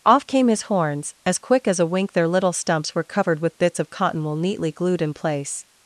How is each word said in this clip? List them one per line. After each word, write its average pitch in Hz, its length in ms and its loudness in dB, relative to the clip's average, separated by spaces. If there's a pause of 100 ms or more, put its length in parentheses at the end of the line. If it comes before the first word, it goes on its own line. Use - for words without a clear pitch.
Off 254 220 6
came 262 220 2
his 220 160 0
horns, 156 500 -2 (140)
as 180 100 0
quick - 300 0
as 185 120 0
a 175 60 4
wink 185 280 -2
their 170 140 2
little 180 260 2
stumps 160 420 -4
were 165 80 -2
covered 175 360 -2
with 165 200 -4
bits 175 200 0
of 160 120 -4
cotton 165 320 -4
wool 151 120 -4
neatly 165 360 -4
glued 175 280 -2
in 151 140 -2
place. 143 540 -6 (180)